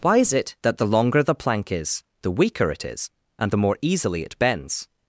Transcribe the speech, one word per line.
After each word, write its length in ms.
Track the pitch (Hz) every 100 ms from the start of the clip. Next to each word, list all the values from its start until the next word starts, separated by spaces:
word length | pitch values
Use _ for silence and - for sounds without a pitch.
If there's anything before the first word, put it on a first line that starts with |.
Why 160 | 170 226
is 160 | 254
it 220 | 135 - -
that 160 | 117 113
the 80 | 104
longer 340 | 110 120 147
the 140 | 143
plank 360 | 156 131 107 98
is 300 | 90 78 - _ _
the 80 | 95
weaker 400 | 92 220 - 87
it 120 | 71
is 280 | 69 55 - _ _ -
and 140 | 104
the 80 | 104
more 200 | 101 101
easily 400 | 156 185 104 85
it 160 | 78 -
bends 520 | 123 98 69 - - _